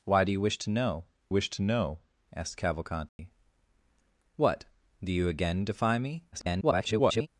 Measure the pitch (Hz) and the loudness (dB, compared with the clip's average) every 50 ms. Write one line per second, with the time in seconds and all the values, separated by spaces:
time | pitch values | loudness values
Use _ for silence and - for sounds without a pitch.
0 | _ - 98 95 95 95 98 98 101 104 - - - 107 104 117 127 113 78 80 | _ 4 4 4 6 4 2 2 2 0 0 -2 -4 -2 0 0 0 0 -2 -4
1 | 85 _ _ _ _ _ 95 98 98 - - - 98 101 117 120 95 73 78 80 | -8 _ _ _ _ _ 0 0 0 0 -4 -2 0 2 2 2 0 -2 -4 -8
2 | _ _ _ _ _ _ - - 85 - - - - 87 78 80 82 - 85 80 | _ _ _ _ _ _ -10 -8 -8 -8 -6 -2 -2 -2 0 -2 -4 -6 -6 -6
3 | 76 - _ - 85 - _ _ _ _ _ _ _ _ _ _ _ _ _ _ | -6 -8 _ -18 -20 -20 _ _ _ _ _ _ _ _ _ _ _ _ _ _
4 | _ _ _ _ _ _ _ - 151 113 76 - - - _ _ _ _ _ _ | _ _ _ _ _ _ _ 2 2 2 2 0 -8 -20 _ _ _ _ _ _
5 | - 92 92 87 90 90 82 76 90 85 87 92 101 107 101 - 120 113 117 117 | -4 0 0 2 2 2 0 0 0 0 0 0 -2 -4 -2 -2 0 0 0 0
6 | 127 139 156 165 - _ - - - 90 87 92 - 156 117 - - - 107 110 | -2 -6 -8 -10 -12 _ -18 -6 -4 -2 -2 0 2 2 2 2 0 0 0 2
7 | 135 104 - 110 143 - _ | 2 2 2 0 -4 -4 _